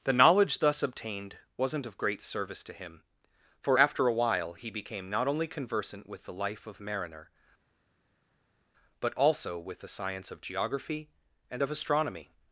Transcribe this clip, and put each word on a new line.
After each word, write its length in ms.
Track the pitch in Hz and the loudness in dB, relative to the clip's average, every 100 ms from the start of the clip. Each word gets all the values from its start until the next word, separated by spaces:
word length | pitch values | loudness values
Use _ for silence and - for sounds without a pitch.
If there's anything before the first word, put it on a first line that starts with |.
The 100 | - | 2
knowledge 440 | 123 135 196 185 - | 8 8 8 4 4
thus 220 | 151 147 | 2 2
obtained 560 | 135 - 113 101 101 - _ - | -4 -4 -8 -8 -10 -14 _ -2
wasn't 280 | 131 147 | -2 0
of 120 | 120 - | -6 -2
great 260 | 104 104 | -2 -2
service 400 | - 107 95 95 | -6 -6 -6 -8
to 100 | - | -12
him, 300 | 85 90 82 _ _ _ _ _ _ | -12 -12 -14 _ _ _ _ _ _
for 180 | - 131 | 2 6
after 300 | 147 - 127 | 6 6 4
a 60 | |
while 400 | 113 120 92 85 | 6 6 2 -2
he 180 | 87 113 | -8 -8
became 380 | 104 - 104 92 | -8 -8 -10 -2
not 180 | 104 131 | 0 0
only 200 | 151 160 | 0 -4
conversant 600 | - 123 110 - 101 - | -6 -2 -2 -4 -10 -10
with 160 | 98 | -12
the 100 | - | -10
life 340 | 92 101 107 110 | -4 -4 -4 -12
of 120 | 98 | -12
mariner, 520 | 104 101 87 78 78 _ _ _ _ _ _ _ _ _ _ _ _ _ _ _ _ _ | -6 -6 -6 -10 -18 _ _ _ _ _ _ _ _ _ _ _ _ _ _ _ _ _
but 140 | 123 | -4
also 440 | - 143 147 98 87 | 2 2 2 -4 -8
with 220 | 87 90 | -8 -10
the 80 | 95 | -8
science 420 | - 95 95 95 | -6 -6 -6 -10
of 120 | 87 | -12
geography 680 | - 92 110 131 - 151 151 _ _ _ _ | -8 -4 -2 -4 -6 -8 -8 _ _ _ _
and 100 | 127 | -4
of 120 | 139 | -2
astronomy. 580 | 147 - 151 147 87 78 _ _ | -2 0 0 0 -6 -16 _ _